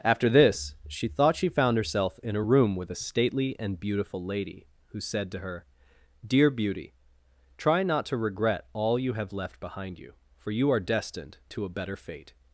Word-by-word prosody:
After 115 +1 +4
this 75 - +6
she 80 +10 -4
thought 145 +7 +4
she 185 - 0
found 125 -7 +3
herself 100 0 -1
in 110 -3 -4
a 105 - 0
room 110 -2 +4
with 90 -1 -7
a 90 - -7
stately 135 +3 -1
and 100 -5 -5
beautiful 100 -2 -4
lady, 100 +1 -6 0.2
who 105 - -10
said 100 -3 -4
to 95 - -7
her: 90 -3 -10 0.6
"Dear 140 +6 +6
Beauty, 105 - -4 0.6
try 165 +5 +3
not 155 -5 0
to 135 - -3
regret 110 -2 -1
all 110 +2 0
you 130 -1 -2
have 105 -2 -6
left 95 -2 -8
behind 95 -3 -10
you, - - -18 0.2
for 105 - -8
you 130 +6 +2
are 115 - +4
destined 90 - -4
to 100 - -6
a - - -9
better 95 +1 -7
fate. - - -15
105 Hz, 190 wpm, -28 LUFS, 95-125 Hz, 0.6 s, this